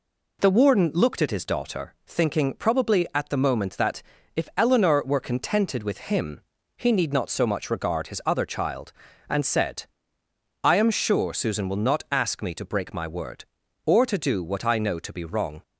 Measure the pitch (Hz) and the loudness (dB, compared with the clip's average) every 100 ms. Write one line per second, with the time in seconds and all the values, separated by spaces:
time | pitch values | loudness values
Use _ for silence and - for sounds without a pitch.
0 | _ _ _ _ 196 190 285 226 170 165 | _ _ _ _ 4 6 6 6 2 4
1 | 247 - 151 98 - 76 71 69 69 _ | 2 2 -2 -2 -2 -4 -4 -10 -10 _
2 | - - 160 156 139 - 220 247 226 196 | -8 0 0 2 0 0 0 0 2 0
3 | 170 147 - 135 135 120 98 - 110 - | 0 -4 -4 0 2 2 -2 -2 -2 -2
4 | - - _ - - - 233 254 185 147 | -16 -20 _ -6 -4 0 4 4 4 2
5 | 131 139 - 123 - 208 196 123 104 98 | 2 -2 0 -4 0 0 0 -2 -4 -6
6 | - 202 80 73 _ _ _ _ 240 208 | -2 -2 -2 -8 _ _ _ _ 0 2
7 | 156 139 101 - 117 101 - 107 98 80 | 2 0 -2 0 0 0 -2 -2 0 -2
8 | 78 95 - 156 95 - 80 67 69 _ | -4 -6 -2 -2 -2 -4 -4 -4 -12 _
9 | - - - 147 143 160 78 - - _ | -20 -20 -4 -2 0 -2 -2 -6 -16 _
10 | _ _ _ _ _ _ 143 180 226 - | _ _ _ _ _ _ 2 4 4 2
11 | - 180 90 - 117 107 95 98 113 151 | 0 2 0 -2 -2 -2 -2 0 0 -2
12 | - 139 120 - 98 82 98 101 92 90 | -2 -2 -2 -4 -6 -6 -4 -4 -4 -6
13 | 82 87 67 - - _ _ _ - 196 | -6 -6 -8 -12 -20 _ _ _ 2 2
14 | 254 185 147 101 82 95 117 113 107 85 | 2 0 0 -2 -2 -2 0 0 0 -2
15 | - 87 82 107 82 78 _ | -6 -8 -4 -4 -4 -8 _